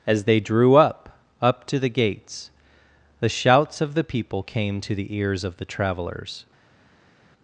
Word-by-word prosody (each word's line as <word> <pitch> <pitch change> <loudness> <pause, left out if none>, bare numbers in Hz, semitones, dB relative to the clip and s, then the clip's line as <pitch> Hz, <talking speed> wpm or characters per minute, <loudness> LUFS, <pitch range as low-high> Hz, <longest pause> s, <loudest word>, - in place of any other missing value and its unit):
As 110 -1 +1
they 110 +1 +4
drew 115 +5 +4
up - - +4 0.3
up 125 0 +1
to 145 - -2
the 135 -1 -1
gates 115 -5 -3 0.7
the 115 - 0
shouts 130 +8 +3
of 150 -2 -2
the 165 +1 0
people 110 -8 -6
came 100 -1 -5
to 105 +1 -6
the 100 +1 -8
ears 100 -2 -3
of 90 -2 -8
the - - -10
travelers. 95 -4 -6
110 Hz, 160 wpm, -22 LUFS, 100-125 Hz, 0.7 s, they